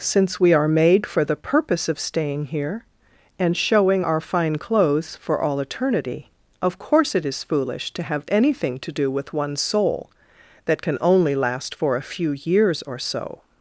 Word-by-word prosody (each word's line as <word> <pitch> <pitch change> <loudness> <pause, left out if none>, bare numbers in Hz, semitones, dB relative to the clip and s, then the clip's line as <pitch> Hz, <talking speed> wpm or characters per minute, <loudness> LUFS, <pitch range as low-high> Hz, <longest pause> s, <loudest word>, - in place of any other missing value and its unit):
Since 190 -2 +1
we 180 -2 +6
are 155 -2 +5
made 165 +6 +5
for - - 0
the 150 0 -1
purpose 185 - 0
of 160 -2 -2
staying 150 -2 -3
here 150 - -5 0.5
and 175 -2 +1
showing 195 -2 +3
our 160 -3 0
fine 165 -2 -1
clothes 160 -4 +1
for 155 - -2
all 140 -1 -1
eternity, 255 - -3 0.3
of 180 0 -1
course 305 -6 +2
it 180 -4 +1
is 140 -1 -4
foolish 135 -6 -3
to 175 - -5
have 150 -3 -4
anything 210 - +1
to 165 - -9
do 140 -2 -1
with 140 +1 -5
one's 145 -2 -2
soul, 210 +8 0 0.6
that - - 0
can - - -2
only 175 -5 +4
last 125 -1 -2
for 140 -6 0
a 130 - -5
few 165 -6 -3
years 170 +4 +1
or 125 -3 -10
so!" - - -5
160 Hz, 180 wpm, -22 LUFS, 145-185 Hz, 0.6 s, we